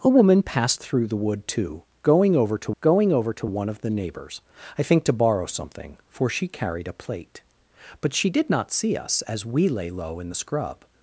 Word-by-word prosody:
A 260 Hz, -, +7 dB
woman 200 Hz, -8 st, +8 dB
passed 120 Hz, -9 st, +1 dB
through 120 Hz, -4 st, -1 dB
the 110 Hz, -, -4 dB
wood, 105 Hz, -1 st, -3 dB
too, 85 Hz, -7 st, -4 dB, 0.2 s
going 175 Hz, +5 st, +6 dB
over 110 Hz, -5 st, +2 dB
to 110 Hz, -, -6 dB
going 185 Hz, +5 st, +5 dB
over 115 Hz, -4 st, +1 dB
to 115 Hz, -, -7 dB
one 100 Hz, -1 st, -3 dB
of 105 Hz, -1 st, -8 dB
the 115 Hz, -, -4 dB
neighbors 100 Hz, -6 st, -6 dB, 0.4 s
I 145 Hz, -, +1 dB
think 165 Hz, +1 st, +3 dB
to -, -, +3 dB
borrow 110 Hz, -6 st, +2 dB
something, -, -, -9 dB
for 130 Hz, -2 st, -2 dB
she 185 Hz, -, -2 dB
carried 85 Hz, -, -6 dB
a -, -, -9 dB
plate. -, -, -11 dB, 0.6 s
But 150 Hz, -3 st, -1 dB
she 190 Hz, +6 st, +2 dB
did 310 Hz, +8 st, 0 dB
not -, -, 0 dB
see 220 Hz, -2 st, +1 dB
us, -, -, 0 dB
as 110 Hz, 0 st, -6 dB
we 150 Hz, +12 st, +2 dB
lay 90 Hz, -, -4 dB
low 85 Hz, -2 st, -9 dB
in 90 Hz, 0 st, -9 dB
the -, -, -10 dB
scrub. -, -, -5 dB
115 Hz, 220 wpm, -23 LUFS, 105-165 Hz, 0.6 s, woman